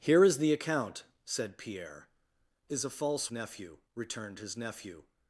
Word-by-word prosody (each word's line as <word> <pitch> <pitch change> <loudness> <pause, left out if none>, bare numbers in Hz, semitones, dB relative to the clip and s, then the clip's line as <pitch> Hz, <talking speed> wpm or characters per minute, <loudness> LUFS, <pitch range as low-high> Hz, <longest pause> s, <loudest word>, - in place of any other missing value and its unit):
"Here 170 +5 +10
is 185 -6 +7
the 155 0 +5
account," 150 -6 0 0.2
said - - -3
Pierre. - - -11 0.6
"Is 140 -1 0
a - - -3
false 145 -2 -1
nephew," 105 -8 -9 0.2
returned 110 -3 -7
his 105 -2 -7
nephew. 110 -8 -9
120 Hz, 145 wpm, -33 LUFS, 105-145 Hz, 0.6 s, Here